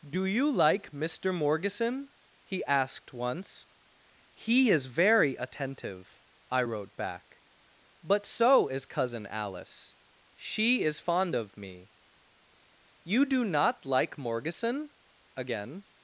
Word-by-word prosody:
"Do 185 +6 -2
you 235 +10 +2
like 195 - +3
Mister 160 +5 -1
Morgeson?" 200 - -1 0.3
he 190 - -5
asked 135 -2 0
once. 125 +10 -5 0.7
"He 245 +1 +4
is 140 -5 +3
very 170 - +5
attentive," 130 -8 -8 0.3
I 130 0 +2
wrote 110 -5 -5
back. - - -8 0.6
"But 200 +5 +1
so 240 +5 +5
is 135 0 -3
Cousin 120 -5 -3
Alice, 100 -3 -6 0.4
she 235 +4 +2
is 150 -1 +1
fond 175 0 0
of 110 -4 -3
me." 95 -2 -14 1.1
"You 230 +11 +4
do 260 -3 +1
not 150 -9 +1
like 130 +2 +1
Morgeson?" 170 - -2 0.5
again. 130 - -6
155 Hz, 115 wpm, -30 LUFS, 125-210 Hz, 1.1 s, very